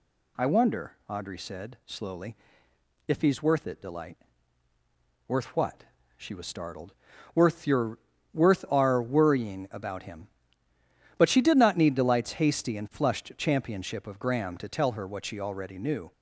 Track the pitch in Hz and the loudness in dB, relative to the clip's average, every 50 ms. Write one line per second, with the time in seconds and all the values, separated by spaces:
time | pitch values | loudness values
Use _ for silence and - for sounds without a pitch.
0 | _ _ _ _ _ _ _ - 127 139 165 220 247 226 - 95 76 - _ _ | _ _ _ _ _ _ _ -2 0 2 4 4 4 2 0 -2 -8 -10 _ _
1 | _ - 104 104 101 98 95 87 - - 104 92 98 120 127 _ _ - - - | _ -8 -8 -8 -6 -8 -10 -12 -10 -12 -10 -10 -10 -12 -14 _ _ -16 -10 -8
2 | 110 95 92 85 92 110 110 _ _ _ _ _ _ _ _ _ _ _ _ _ | -8 -8 -8 -8 -10 -12 -14 _ _ _ _ _ _ _ _ _ _ _ _ _
3 | _ - 147 - - 147 131 - 147 156 160 147 - 95 78 _ - 92 85 85 | _ -4 -2 2 2 0 0 2 0 0 0 0 -2 -8 -10 _ -10 -10 -10 -10
4 | 80 87 - _ _ _ _ _ _ _ _ _ _ _ _ _ _ _ _ _ | -12 -14 -16 _ _ _ _ _ _ _ _ _ _ _ _ _ _ _ _ _
5 | _ _ _ _ _ - 123 131 127 - - 165 139 78 - _ - _ _ _ | _ _ _ _ _ -4 -4 -4 -4 -2 -2 -2 -2 -2 -4 _ -20 _ _ _
6 | _ _ _ _ - - 104 90 87 - - 98 87 85 82 78 80 101 _ _ | _ _ _ _ -14 -12 -12 -10 -10 -12 -10 -8 -8 -8 -10 -12 -14 -16 _ _
7 | _ _ - - - - _ 165 170 165 - - - 151 139 127 117 110 113 _ | _ _ -20 -20 -20 -2 _ 6 6 6 4 0 0 2 2 2 2 -2 -6 _
8 | _ _ _ _ _ _ - 160 160 185 190 - - - 139 139 135 131 127 123 | _ _ _ _ _ _ 0 4 6 6 6 4 0 0 2 2 4 4 2 2
9 | 117 117 135 151 156 156 143 127 117 104 95 95 95 - - 104 104 101 95 92 | 0 2 4 4 6 6 4 2 0 -4 -6 -10 -10 -10 -12 -10 -8 -8 -10 -10
10 | - 98 85 80 95 _ _ _ _ _ _ _ _ _ _ _ _ _ _ _ | -12 -14 -14 -16 -18 _ _ _ _ _ _ _ _ _ _ _ _ _ _ _
11 | _ _ _ - 170 - - 254 240 320 320 269 240 214 175 175 156 151 131 127 | _ _ _ 2 2 6 6 4 4 6 6 8 6 6 6 4 4 4 4 2
12 | 127 127 123 120 117 - - - 160 151 - - - 131 110 104 107 104 - - | 2 2 2 0 0 -4 -4 0 0 0 0 0 -4 -6 -6 -6 -8 -10 -4 0
13 | 151 127 113 - - - - - - 160 143 135 - - 110 95 92 - - 101 | 0 0 0 -2 -8 -14 -12 -4 -2 0 0 0 -2 -4 -8 -8 -8 -8 -8 -8
14 | _ 107 101 101 - 127 123 120 101 90 90 87 - 101 - - 151 127 110 107 | _ -10 -12 -6 -4 -2 -2 -2 -4 -6 -8 -10 -12 -8 -4 -2 -2 -2 -2 -4
15 | 98 95 104 98 - - 113 101 98 104 98 98 95 92 95 92 104 143 151 110 | -8 -8 -8 -8 -8 -8 -8 -6 -6 -6 -6 -8 -10 -10 -10 -8 -4 -4 -4 -4
16 | 85 82 _ _ | -8 -12 _ _